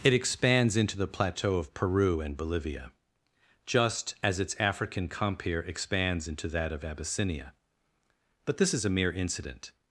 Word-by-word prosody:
It 135 -2 +8
expands 125 -2 +5
into 105 -3 +2
the 95 -1 -1
plateau 95 0 0
of 80 -4 -5
Peru 95 -4 +2
and 75 -2 -6
Bolivia, 80 -4 -5 0.8
just 115 -1 +2
as 100 -2 +2
its 100 - -1
African 100 -2 0
compeer 95 -3 -2
expands 90 0 -1
into 80 0 -6
that 80 -1 -2
of 80 -3 -8
Abyssinia, 80 +1 -4 0.9
but 145 0 -1
this 190 -3 +4
is 140 -8 +1
a 105 - +1
mere 95 -1 +2
incident. 90 -1 -5
95 Hz, 150 wpm, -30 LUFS, 80-105 Hz, 0.9 s, It